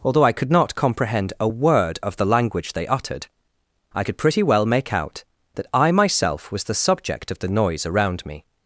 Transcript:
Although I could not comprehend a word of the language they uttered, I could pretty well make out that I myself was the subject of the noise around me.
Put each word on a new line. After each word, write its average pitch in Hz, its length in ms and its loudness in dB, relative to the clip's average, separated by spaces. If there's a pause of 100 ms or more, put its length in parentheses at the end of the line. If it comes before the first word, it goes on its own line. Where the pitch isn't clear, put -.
Although 131 200 4
I 123 80 6
could 131 200 -4
not 170 240 2
comprehend 113 640 0
a 110 80 0
word 113 560 2
of 101 140 -6
the 101 100 0
language 110 460 0
they 85 160 -6
uttered, 110 380 -6 (680)
I 98 100 -2
could 98 160 -4
pretty 156 260 2
well 107 220 4
make 117 280 0
out 82 300 -4 (320)
that - 180 -8
I 147 180 4
myself 180 600 0
was 104 140 -6
the 107 100 -4
subject - 560 -2
of 90 80 -8
the 92 80 -4
noise 95 380 0
around 90 400 0
me. 76 200 -12 (200)